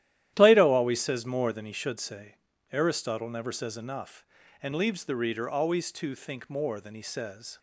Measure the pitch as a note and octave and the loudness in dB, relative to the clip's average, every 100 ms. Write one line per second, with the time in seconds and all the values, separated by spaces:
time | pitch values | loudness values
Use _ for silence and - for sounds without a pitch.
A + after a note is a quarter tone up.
0 | _ _ _ - G#3 A3 D#3+ B2+ A#2+ A#2+ | _ _ _ 8 10 10 8 6 4 0
1 | - B2+ A#2 B2+ A#2+ G#2+ G#2+ G2+ D3 A2+ | -2 -4 -4 -2 -2 -2 -10 -6 -6 -6
2 | - G2+ G#2 _ _ _ _ C3 E3+ - | -10 -10 -16 _ _ _ _ 0 0 0
3 | - A2 A2+ A#2 A#2 - A#2 A2 A#2+ C3+ | -4 -6 -6 -6 -6 -6 -6 -8 -10 -10
4 | G2 - _ _ - _ C#3 D3+ A3 F#3 | -10 -18 _ _ -20 _ -6 -2 -2 -2
5 | - B2+ A#2 A2 A#2+ C#3+ D#3+ F3 E3 - | -6 -2 -2 -2 -4 -2 0 0 -4 -8
6 | D3+ B2+ - C3 - C#3 D3 G#2+ G#2 A2 | -8 -8 -10 -12 -8 -6 -4 -6 -10 -12
7 | - - A2 G2+ A#2 - | -10 -8 -8 -10 -16 -16